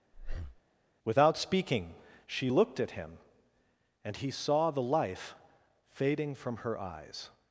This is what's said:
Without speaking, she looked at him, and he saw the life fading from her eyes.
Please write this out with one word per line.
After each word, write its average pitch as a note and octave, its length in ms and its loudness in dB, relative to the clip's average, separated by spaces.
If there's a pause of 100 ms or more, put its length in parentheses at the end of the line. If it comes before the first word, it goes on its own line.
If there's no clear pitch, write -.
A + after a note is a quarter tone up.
(1040)
Without C#3+ 340 6
speaking, A#2+ 580 0 (320)
she - 240 -2
looked E3+ 320 4
at A2 120 -2
him, E2 260 -10 (840)
and G#2 140 -6
he C3+ 140 -4
saw D3+ 400 2
the C#3 120 -2
life A#2+ 520 -2 (540)
fading C#3+ 460 -2
from A#2+ 240 -8
her A2 200 -4
eyes. E2+ 520 -12 (200)